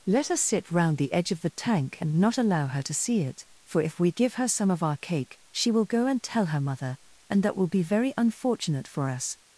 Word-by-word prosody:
Let 265 - +2
us 345 - +3
sit 210 -7 +1
round 165 -3 +3
the 140 -1 -2
edge 175 +2 +1
of 175 -5 -3
the 170 -3 -2
tank 180 - -2
and 160 0 0
not 225 +6 +4
allow 180 - +2
her 140 +1 -3
to 145 +3 -6
see 210 +9 +2
it, 130 -5 -6 0.2
for 160 -3 0
if 155 +1 -5
we 175 0 +4
give 240 +7 +1
her 255 0 0
some 205 -3 +3
of 180 -1 -1
our 155 -3 0
cake, 140 -4 -5
she 240 - +2
will 225 0 +4
go 235 +4 +1
and 265 -3 0
tell 225 -3 0
her 150 -3 -1
mother; 135 -2 -4 0.3
and 200 -1 +3
that 210 -1 0
will 190 -1 +2
be 190 +3 +1
very 215 +10 +1
unfortunate 225 - 0
for 140 -3 -3
us." 130 -1 -4
180 Hz, 250 wpm, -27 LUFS, 150-225 Hz, 0.3 s, not